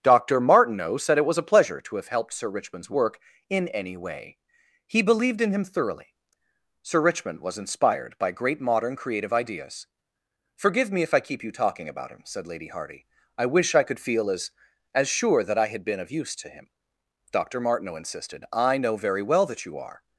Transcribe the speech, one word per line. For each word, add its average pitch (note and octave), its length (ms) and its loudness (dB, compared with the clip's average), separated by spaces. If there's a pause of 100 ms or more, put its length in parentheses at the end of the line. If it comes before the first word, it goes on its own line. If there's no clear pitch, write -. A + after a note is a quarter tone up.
Doctor B2+ 380 6
Martineau A#2+ 560 6
said D3 220 2
it D3+ 60 4
was E3 120 2
a E3+ 60 -2
pleasure E3 380 4
to - 160 -10
have F#2+ 100 -8
helped A#2 260 -4
Sir A2+ 160 -6
Richmond's F#2 400 -10
work A2 300 0 (300)
in F#3 200 0
any F#2 280 -6
way. E2+ 400 -10 (480)
He A3 160 0
believed A3+ 400 2
in G#3 100 2
him G3 140 0
thoroughly. A2 480 -6 (680)
Sir D#3+ 200 0
Richmond G2 400 0
was F#2 160 -6
inspired G2+ 600 0
by F#2 140 0
great C3+ 300 -4
modern A#2+ 340 0
creative G#2 380 -4
ideas. G#2 540 -4 (680)
"Forgive G#3 340 0
me F#3+ 120 -2
if D#3+ 120 0
I C#3 60 4
keep - 240 -6
you A2 80 -8
talking F#2 380 -2
about C2+ 220 -12
him," A#1 120 -20
said F2 240 -10
Lady D#2+ 200 -10
Hardy. D2 380 -12 (320)
"I B2 80 0
wish E3 300 0
I C#3+ 80 8
could B2 160 -6
feel A2+ 300 -2
as F#2 220 -4 (400)
as C#3 160 0
sure D#3+ 360 2
that G#2 140 0
I A2 100 4
had G#2+ 160 -10
been G2 160 -4
of F2+ 100 -10
use C#3+ 280 -8
to D#2 120 -16
him." - 200 -20 (640)
Doctor G#2+ 280 -2
Martineau G2 360 -2
insisted. - 560 -12
"I B2+ 280 2
know A#2 160 0
very G2+ 260 -2
well D#3+ 240 2
that B2 180 -10
you D2 140 -12
are." - 240 -14 (180)